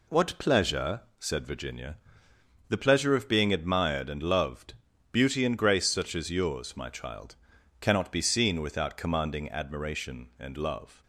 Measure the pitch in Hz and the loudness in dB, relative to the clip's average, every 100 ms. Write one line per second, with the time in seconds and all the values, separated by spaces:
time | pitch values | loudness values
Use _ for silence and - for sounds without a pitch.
0 | _ 156 180 - - 123 87 69 69 110 | _ 2 2 0 4 4 4 0 -2 -4
1 | - _ - 76 64 69 69 62 65 78 | -10 _ -4 -4 -4 -8 -6 -8 -10 -12
2 | - - _ _ _ _ _ 107 135 139 | -18 -20 _ _ _ _ _ 0 4 4
3 | 139 135 - 107 104 92 85 92 82 69 | 4 0 2 4 4 2 2 2 2 0
4 | 65 73 80 92 71 62 - - _ _ | -4 -4 2 2 2 -4 -18 -20 _ _
5 | _ 113 131 135 123 117 107 95 - - | _ 2 2 2 0 2 4 4 2 -2
6 | 87 87 80 87 87 65 - - 64 - | -2 -6 -2 0 0 -2 -10 -10 -10 -10
7 | 64 52 50 - _ - _ _ 107 101 | -10 -12 -14 -20 _ -20 _ _ 2 2
8 | 90 85 - 117 117 82 73 - 73 - | 2 -2 0 2 2 0 -4 -4 -4 -4
9 | 87 80 78 73 73 73 71 73 76 76 | -2 0 0 -4 -6 -8 -8 -6 -6 -6
10 | - 64 60 - 67 67 78 60 - - | -8 -12 -16 -14 -12 -4 -4 -4 -12 -20